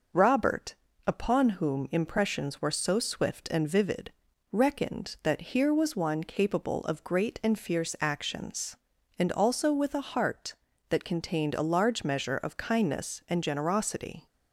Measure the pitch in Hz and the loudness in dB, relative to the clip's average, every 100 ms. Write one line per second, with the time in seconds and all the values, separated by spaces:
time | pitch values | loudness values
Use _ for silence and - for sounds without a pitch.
0 | _ 160 208 269 - - - - _ _ | _ 4 6 6 2 0 -8 -18 _ _
1 | - - - 262 254 185 156 135 135 165 | -4 -2 2 4 4 2 0 0 0 0
2 | 160 - 202 - 143 - 151 - - 202 | 0 0 0 0 -4 -2 -2 -2 0 0
3 | - - 185 - - 160 151 190 190 - | 0 0 0 -2 -4 -2 2 2 2 -4
4 | - _ _ _ _ 190 277 277 165 - | -8 _ _ _ _ 2 2 2 -6 -4
5 | - - 160 147 170 247 285 302 311 214 | -10 -2 0 0 0 2 2 2 0 0
6 | 160 156 165 - 202 170 - - - 156 | -2 -2 -4 -2 0 0 -4 -4 -4 -6
7 | - 180 220 - 220 214 - 170 165 - | -2 -2 -2 -2 0 0 0 -2 -2 -2
8 | 151 147 - - - - - - _ _ | -2 -2 -6 -8 -10 -8 -10 -12 _ _
9 | _ - 180 - 220 247 302 285 285 285 | _ -2 0 2 2 4 2 2 0 -2
10 | - 254 170 - - - _ _ _ 165 | -4 -2 -2 -2 -12 -14 _ _ _ -2
11 | - 170 - 160 151 - 156 170 220 233 | 0 -4 -2 0 0 0 0 2 2 0
12 | 147 139 - 135 151 - - 226 190 139 | -2 -2 -2 -4 -4 -8 -2 0 2 0
13 | - - - 175 156 143 156 208 - - | -6 -12 -4 -2 0 -2 0 0 -2 -6
14 | - - _ _ _ | -8 -12 _ _ _